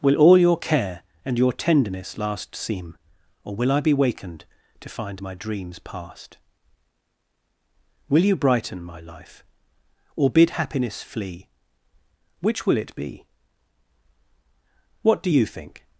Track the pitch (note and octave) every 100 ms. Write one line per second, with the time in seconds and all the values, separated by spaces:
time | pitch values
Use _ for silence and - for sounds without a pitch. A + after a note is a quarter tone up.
0 | C#3 C#3+ D#3+ F#3 F3 E3+ - C#3+ G2 F2
1 | _ _ C#3 A#2+ B2+ - - D#3 G#2+ F#2
2 | F2+ - G#2+ G#2 - - - F#2+ F2 -
3 | _ _ _ _ - G2+ B2 C#3+ D3+ C#3
4 | C3+ - F#2+ E2 - _ _ _ - -
5 | G#2 F#2+ G2 F2+ A2 G#2+ F2+ F2 - F#2
6 | E2+ - - - _ _ _ _ _ _
7 | _ _ _ _ _ _ _ _ _ _
8 | _ D3 G3+ E3 C#3 B2 - F2+ F2 E2
9 | E2 D#2 D2+ - _ _ _ _ _ _
10 | _ - C#3 D#3+ E3 - C3+ C3 A#2+ -
11 | - A2+ G2 F2 - _ _ _ _ _
12 | _ _ _ _ G3+ A#3 - A#2+ - -
13 | D2+ - _ _ _ _ _ _ _ _
14 | _ _ _ _ _ _ _ _ _ _
15 | G#3+ G#3+ F#3 D3 G#2+ - D2 - _